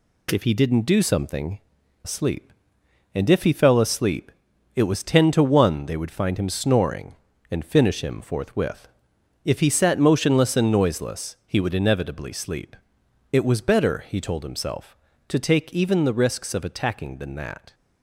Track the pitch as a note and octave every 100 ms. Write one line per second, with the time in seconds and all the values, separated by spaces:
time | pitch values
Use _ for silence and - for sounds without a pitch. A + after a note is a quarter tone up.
0 | _ _ - A2 B2 G#2+ C3+ A#2+ A#2 G#3
1 | - F2 C#2+ C#2+ D2+ G2+ _ _ _ _
2 | - - D3 - _ _ _ _ _ _
3 | _ G2 G2+ F3+ F3+ C#3+ C#3+ A#2+ A2+ -
4 | A2 D#2 - _ _ _ _ - G2 G2
5 | - D#3+ D#3+ D#3 C3+ C#3+ A2 D2+ C#2+ D#2+
6 | D#2+ - F#2+ F#2 F#2+ - C#3 B2+ F2 G1+
7 | G1+ - _ _ _ E2+ - D#3 A2+ -
8 | D2+ G#1+ - D2 C2+ - D#2 - - _
9 | _ _ _ _ - C3 D3+ - F3+ D3
10 | D3 D#3 D3 C3 B2+ C3 A2+ G#2+ F#2 D#2+
11 | A#1 - - - _ G#2+ F2+ F#2 G2+ G2
12 | E2+ D2+ C2+ - - D#2+ - - _ _
13 | _ _ _ C3+ B2 A#2 - A3 B2 C#2+
14 | - G2+ - E2 C#2+ B1+ - - - _
15 | _ _ _ C#3+ - D#3+ - F3 F3+ F#3
16 | C#3+ A2+ B2 - - G2 F2 - B2+ -
17 | C#2 C2+ C#2+ C#2+ B1+ - - _ _ _